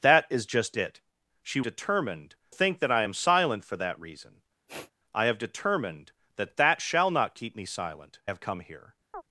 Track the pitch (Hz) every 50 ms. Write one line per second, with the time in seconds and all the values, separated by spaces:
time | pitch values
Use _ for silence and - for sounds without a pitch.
0 | - 135 156 160 - - 135 123 107 - - 120 110 - - 113 92 78 _ -
1 | _ _ _ _ _ _ _ _ _ - - 139 123 117 - - - - 202 202
2 | 156 107 85 78 73 - - _ _ _ - - 185 190 180 - 151 127 123 113
3 | 107 101 95 - - 175 175 180 180 147 113 104 - - 101 87 92 90 - 78
4 | 82 82 76 - - - 50 _ _ _ _ _ _ _ - - - _ _ _
5 | _ _ - 107 113 120 117 104 117 - - - - 202 202 170 110 92 80 73
6 | 76 - _ _ _ _ _ - 101 - _ - 143 156 165 - - - - 165
7 | 185 190 170 147 113 - _ - 120 113 - 113 95 - - - 90 82 78 76
8 | 71 73 - - _ - 95 - - 110 98 90 85 - 80 71 - - _ _
9 | _ _ - 392 - _